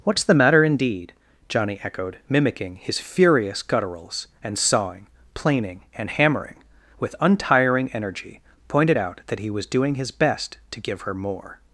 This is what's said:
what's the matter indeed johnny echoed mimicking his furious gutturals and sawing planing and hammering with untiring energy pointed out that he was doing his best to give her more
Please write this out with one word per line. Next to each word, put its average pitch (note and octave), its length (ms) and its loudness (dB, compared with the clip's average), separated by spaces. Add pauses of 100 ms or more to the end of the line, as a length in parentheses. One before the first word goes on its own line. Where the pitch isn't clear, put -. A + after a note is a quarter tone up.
what's G3+ 200 0
the G#3 100 6
matter D3+ 300 6
indeed B2 500 0 (340)
johnny G2+ 360 -2
echoed F#2 340 -8 (120)
mimicking A#2 480 0
his - 220 -6
furious C3+ 640 2
gutturals F2+ 640 -4 (160)
and G#2+ 140 -6
sawing G2 500 -2 (280)
planing A2 580 -2
and G#2+ 180 -8
hammering - 520 0 (360)
with - 220 -6
untiring C3 720 4
energy G2+ 480 -8 (280)
pointed D3+ 300 2
out F#2 320 -4
that A2 100 -6
he G#2+ 120 -8
was G#2 160 -6
doing C3+ 280 0
his C3 160 -6
best - 480 -2 (140)
to - 80 -12
give G2+ 220 -8
her F#2+ 140 -6
more F#2+ 460 -8 (140)